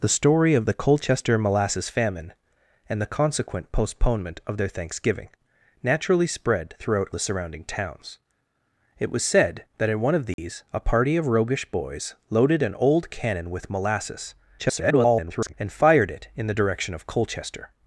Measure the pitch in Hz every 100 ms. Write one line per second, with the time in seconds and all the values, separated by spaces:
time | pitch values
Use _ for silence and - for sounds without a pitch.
0 | 110 - 143 160 160 139 107 - - 147
1 | - 127 - 113 107 101 101 95 - -
2 | 110 90 82 - _ _ _ _ _ 107
3 | 104 - 151 - - 92 - - 110 -
4 | 123 113 87 82 - 107 98 - 82 -
5 | 117 101 - _ _ _ _ _ 127 156
6 | - 180 175 - - 101 80 - - 104
7 | - 90 - 95 87 78 - - 92 -
8 | - - _ _ _ _ _ _ _ _
9 | 104 120 - 196 95 80 - - 110 107
10 | 120 165 113 90 85 - _ - - 117
11 | 131 170 151 113 113 135 - 92 67 73
12 | - - _ 107 139 160 117 98 127 160
13 | - - 120 92 85 90 - 98 101 104
14 | - - - - _ _ - - 113 139
15 | 120 113 87 - 113 - 104 - 151 156
16 | 95 73 - - 110 104 101 90 - 82
17 | - - 113 - - - - _